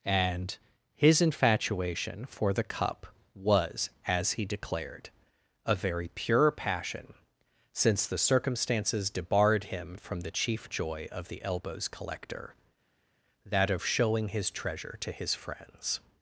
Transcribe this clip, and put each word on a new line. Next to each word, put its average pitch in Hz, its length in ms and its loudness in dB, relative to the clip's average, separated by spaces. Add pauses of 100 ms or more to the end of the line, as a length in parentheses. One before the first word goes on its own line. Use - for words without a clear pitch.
And 92 540 0 (380)
his 151 260 8
infatuation 104 1040 2
for 101 280 0
the 110 100 2
cup - 440 -2 (260)
was, 98 560 2 (160)
as 90 280 2
he 107 120 -2
declared, 82 640 -6 (560)
a 110 100 4
very 87 340 -2
pure 135 420 4
passion, - 640 -6 (580)
since - 360 2
the 92 100 -2
circumstances 117 920 0
debarred 104 560 2
him 87 300 -6
from - 260 -6
the 85 100 -6
chief - 380 -4
joy 80 420 -4
of 90 180 -8
the 90 140 -8
elbows 90 440 -4
collector, - 680 -8 (920)
that 98 240 2
of 90 140 0
showing 110 440 2
his 101 220 -2
treasure - 500 -8
to 98 120 -6
his - 220 -4
friends. - 680 -8 (200)